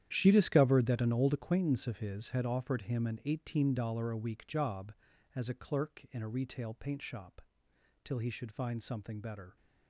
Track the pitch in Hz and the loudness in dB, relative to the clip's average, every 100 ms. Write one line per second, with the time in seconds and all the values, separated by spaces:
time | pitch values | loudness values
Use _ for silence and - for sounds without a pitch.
0 | _ - 190 208 - 156 131 131 120 120 | _ 4 8 8 6 6 8 6 4 2
1 | 117 117 135 139 - 180 175 123 - 107 | 2 4 2 0 0 0 2 2 0 -4
2 | 107 98 110 127 120 123 127 127 95 120 | -6 -6 -4 -2 0 -2 -2 -4 -2 -2
3 | 113 110 143 156 - 151 139 123 113 113 | -2 -2 -4 -4 -2 2 2 2 -2 -2
4 | 117 113 117 110 - 156 139 95 101 - | -4 -4 -6 -8 -6 -2 -2 -4 -10 -16
5 | _ _ _ 135 117 123 - 143 151 - | _ _ _ -6 -4 -6 -4 -4 -4 -8
6 | - 123 110 120 131 - 113 110 143 139 | -12 -8 -4 -4 -4 -6 -8 -6 -6 -6
7 | - 110 92 - - _ _ _ _ _ | -8 -10 -12 -20 -20 _ _ _ _ _
8 | - 127 120 - 113 - 123 117 - 113 | -6 -2 -2 -4 -8 -4 -4 -4 -4 -6
9 | 101 107 110 101 92 _ _ _ | -6 -8 -8 -10 -14 _ _ _